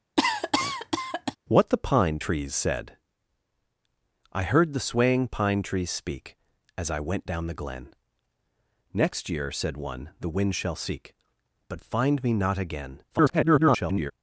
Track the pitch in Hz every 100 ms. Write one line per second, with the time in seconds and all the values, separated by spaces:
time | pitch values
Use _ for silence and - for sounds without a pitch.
0 | _ - 988 855 784 1077 1077 1077 - 1047
1 | 1047 - - - _ 113 - 117 - 131
2 | 87 78 - 80 69 - 92 64 57 -
3 | _ _ _ _ _ _ _ _ _ _
4 | _ _ _ 95 87 135 170 139 - 120
5 | 123 127 127 - 104 101 95 95 87 -
6 | - 67 - _ _ _ _ - 82 76
7 | 73 98 - 85 82 80 69 64 - _
8 | _ _ _ _ _ _ _ _ _ 95
9 | 160 - - 78 69 - 82 71 71 64
10 | 76 - 87 85 101 92 92 78 - 80
11 | - _ _ _ _ _ _ 87 - 113
12 | 131 143 123 113 95 95 90 76 67 65
13 | _ - 151 180 160 156 156 120 82 98
14 | 71 _